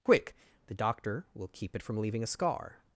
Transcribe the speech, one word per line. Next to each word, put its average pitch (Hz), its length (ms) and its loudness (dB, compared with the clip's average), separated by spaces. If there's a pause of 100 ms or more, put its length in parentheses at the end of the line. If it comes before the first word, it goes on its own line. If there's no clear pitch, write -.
Quick! - 320 6 (320)
The - 60 -8
doctor 107 600 -2
will 98 160 -10
keep - 260 -8
it 104 80 -6
from 110 140 -4
leaving 110 260 0
a 110 40 -4
scar." - 540 -4 (140)